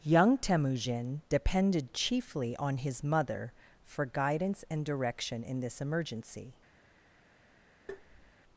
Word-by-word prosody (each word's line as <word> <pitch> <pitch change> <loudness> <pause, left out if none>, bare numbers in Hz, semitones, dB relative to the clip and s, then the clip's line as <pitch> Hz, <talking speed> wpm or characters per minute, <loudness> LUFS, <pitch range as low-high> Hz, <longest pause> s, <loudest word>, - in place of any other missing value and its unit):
Young 170 - +7
Temujin 130 - 0
depended 165 -2 +2
chiefly 145 - -1
on 140 -1 -1
his 135 -1 -4
mother 145 -6 0 0.3
for 145 -1 -4
guidance 150 - 0
and 155 -1 -3
direction 125 -4 -3
in 130 +1 -5
this 125 -2 -5
emergency. 140 -5 -5
145 Hz, 100 wpm, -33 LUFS, 125-160 Hz, 0.3 s, Young